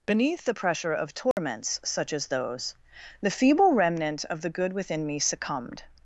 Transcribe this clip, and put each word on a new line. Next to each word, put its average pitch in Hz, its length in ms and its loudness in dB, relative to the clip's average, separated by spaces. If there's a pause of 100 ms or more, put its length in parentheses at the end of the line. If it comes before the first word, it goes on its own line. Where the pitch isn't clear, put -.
Beneath 254 380 2
the 233 100 0
pressure 170 380 0
of 151 200 -4
torments 147 720 -2
such - 280 -4
as 147 140 -4
those, 123 480 -4 (480)
the 202 80 2
feeble 302 440 6
remnant 170 520 2
of 160 160 -6
the 175 80 -4
good 185 240 -2
within 170 320 -4
me 147 140 -4
succumbed. - 640 -4 (220)